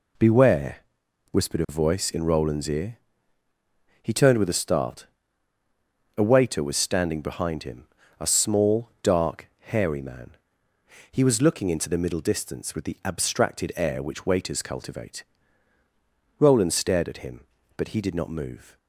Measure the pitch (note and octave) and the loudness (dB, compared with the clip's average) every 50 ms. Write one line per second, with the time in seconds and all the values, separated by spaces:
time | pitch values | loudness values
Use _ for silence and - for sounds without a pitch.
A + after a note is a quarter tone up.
0 | _ _ _ _ A2+ A2+ A2 B2 C3 B2 F#2+ C#2+ C#2+ B1+ - - _ _ _ _ | _ _ _ _ 4 6 8 8 6 6 4 2 -2 -8 -10 -14 _ _ _ _
1 | _ _ _ _ _ _ - F#2+ - - - D#2+ D#2+ - C#2+ D#2+ D#2 D#2 F2+ F#2+ | _ _ _ _ _ _ -2 -2 -2 0 -4 -4 -4 -4 -2 0 2 2 2 0
2 | - - - E2 E2 E2 E2 D#2 D#2 D#2 D2+ D2 C#2+ D2+ D2 D2+ F2 A2+ A#2 _ | -4 -6 -4 -4 0 2 2 2 2 0 -2 -4 -4 -4 -4 -4 -4 -8 -10 _
3 | _ _ _ _ _ _ _ _ _ _ _ _ _ _ _ _ _ _ _ _ | _ _ _ _ _ _ _ _ _ _ _ _ _ _ _ _ _ _ _ _
4 | _ - A2 - D3 C3+ B2 A2 G2+ F2 E2+ - - - F2+ D2+ C2 A#1+ - - | _ -6 0 4 6 6 6 4 2 0 0 -4 -2 0 0 0 0 -4 -8 -14
5 | - _ _ _ _ _ _ _ _ _ _ _ _ _ _ _ _ _ _ _ | -20 _ _ _ _ _ _ _ _ _ _ _ _ _ _ _ _ _ _ _
6 | _ _ _ - G#2 G#2+ B2+ C3 C3 - - - D2 C#2+ C#2+ - - - - F#2 | _ _ _ -2 2 4 6 4 4 2 -2 -4 -4 -4 -2 -4 -4 0 0 0
7 | F2+ E2+ D#2+ D#2 C#2+ - - - F2+ E2+ D#2+ D2 - C2 B1 B1+ C2+ _ _ _ | 0 0 -2 -4 -6 -8 -6 -4 -4 -4 -4 -6 -8 -10 -12 -14 -18 _ _ _
8 | _ _ _ _ E2 - - - - A2 G#2 G#2 G#2 G#2 G#2+ A2+ A#2 _ _ _ | _ _ _ _ -4 0 0 0 0 2 2 2 4 4 2 0 -2 _ _ _
9 | - G#2 F#2 E2+ E2 D#2 - - - _ _ _ _ - - A2 G2 E2 D2 C#2 | 2 2 4 4 2 0 -4 -8 -20 _ _ _ _ -4 -2 0 0 0 -2 -4
10 | C2+ C2 B1 B1 A#1+ - - _ _ _ _ _ _ _ _ _ _ _ - - | -8 -12 -14 -14 -18 -20 -20 _ _ _ _ _ _ _ _ _ _ _ -20 -20
11 | - _ - - C3 C3 A#2 - C#3 E3 - - G2+ F2+ E2 D#2 - D2+ E2 E2+ | -20 _ -2 2 2 2 2 4 2 2 2 2 -2 -2 -2 -2 -2 -2 -2 -2
12 | F2 F2 E2+ E2 D2 G#2 G#2 - - - C#2 B1 - - - D#2+ - - D#2 _ | -2 -2 -2 -2 -2 -2 -2 -2 -4 -10 -12 -12 -12 -10 -10 -8 -8 -8 -10 _
13 | - F#2+ F2 - - - - - A2+ - - - - E2 - F2 F2 D2+ B1+ C2 | -8 -8 -6 -4 -4 -4 2 0 0 0 0 -6 -8 -6 -4 -2 -2 -2 -2 -4
14 | C#2 D2 C#2 - - F#2 F#2 F#2+ - - D2 - - - C2+ B1 - - - B1+ | -6 -8 -10 -6 -2 0 0 0 -2 -4 -8 -8 -8 -8 -10 -10 -10 -12 -12 -14
15 | A1+ A1+ - - - _ _ _ _ _ _ _ _ _ _ _ _ _ _ _ | -14 -14 -16 -18 -20 _ _ _ _ _ _ _ _ _ _ _ _ _ _ _
16 | _ _ _ _ _ _ _ _ D3+ D3 C3+ A#2 F#2 E2 - - - - F#2+ F2 | _ _ _ _ _ _ _ _ 6 6 6 6 4 2 0 -2 0 0 0 0
17 | E2 - - - - C2 B1 A#1+ - _ _ _ _ _ _ - E2 - - A2+ | 0 -2 -8 -12 -14 -14 -14 -16 -20 _ _ _ _ _ _ -8 -8 -4 -4 -4
18 | G2 G2 F2 E2+ D#2+ - D#2+ D#2+ C#2+ B1+ B1 - - - _ _ _ | -4 -2 -4 -4 -6 -4 -6 -8 -8 -8 -10 -16 -20 -20 _ _ _